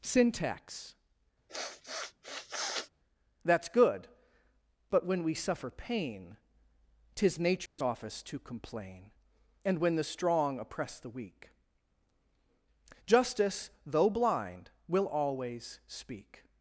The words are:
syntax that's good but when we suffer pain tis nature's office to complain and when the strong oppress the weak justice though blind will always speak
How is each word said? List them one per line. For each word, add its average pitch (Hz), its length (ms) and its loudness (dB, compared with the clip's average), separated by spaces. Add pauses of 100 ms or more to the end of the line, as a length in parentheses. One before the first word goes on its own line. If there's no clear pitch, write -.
syntax - 920 0 (2500)
that's 165 260 4
good 147 380 6 (800)
but 185 160 4
when 180 180 0
we 160 100 0
suffer 143 360 -4
pain 110 640 -6 (800)
tis 175 240 2
nature's 175 440 0
office 113 440 -2
to - 160 -10
complain 101 720 -12 (520)
and 185 140 2
when 170 160 2
the 156 80 2
strong 151 560 0
oppress - 400 -8
the 127 120 -12
weak 113 400 -14 (1600)
justice 208 640 4 (160)
though 156 240 4
blind 131 600 -2 (160)
will 190 180 2
always 131 800 -4
speak - 560 -14 (180)